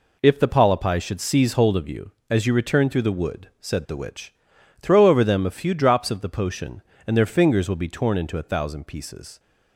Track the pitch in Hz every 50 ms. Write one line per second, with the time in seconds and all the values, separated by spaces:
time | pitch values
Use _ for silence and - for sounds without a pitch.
0 | _ _ _ _ - 139 139 - - 123 - 135 117 101 95 85 - 95 87 87
1 | - - 101 87 - - - 139 131 117 - - 117 110 98 90 73 78 69 52
2 | - - _ _ _ _ 113 110 104 120 120 120 117 - - 143 139 135 - 131
3 | 113 110 95 87 85 71 - - 92 - _ _ - - - 90 73 - 80 69
4 | 67 - _ - - - _ _ _ _ _ _ _ _ _ _ - - 180 208
5 | 208 190 156 123 117 107 101 95 95 90 - - - 175 190 151 139 127 123 123
6 | - - 117 92 - 95 - - 101 92 - - - 65 62 - _ _ _ _
7 | _ - 113 113 110 - - 175 175 160 120 98 87 95 95 82 87 82 - -
8 | 131 117 104 92 82 78 - 80 76 _ 98 80 76 76 76 73 73 - - 76
9 | 69 - - 50 - - - _ _ _ _ _ _ _ _